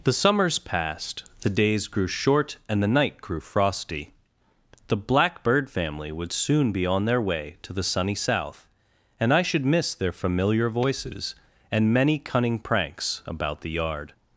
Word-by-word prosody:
The 130 - +4
summers 195 +1 +4
passed; 80 - -5
the - - +1
days 105 +1 +2
grew 100 -2 -1
short 145 - +1
and 105 -2 0
the 100 - +2
night 140 +6 +2
grew 85 -4 -6
frosty. 100 -6 -2 0.7
The 115 - +1
blackbird 135 - +2
family 75 - -5
would 85 +2 -7
soon 140 -6 +2
be 95 -2 -1
on 95 +2 +1
their 120 +2 +2
way 80 -8 -3
to - - -12
the 95 -1 -3
sunny 95 +2 0
south, - - -2 0.5
and 115 +5 +4
I 170 - +6
should 170 -7 0
miss 160 +4 +2
their 90 -2 -3
familiar 100 +6 +1
voices 125 +4 -2 0.4
and 110 0 +3
many 140 +5 +4
cunning 120 -5 -1
pranks 100 -9 -1
about 75 -2 -5
the 80 - -7
yard. 80 -3 -4
105 Hz, 165 wpm, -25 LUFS, 90-130 Hz, 0.7 s, I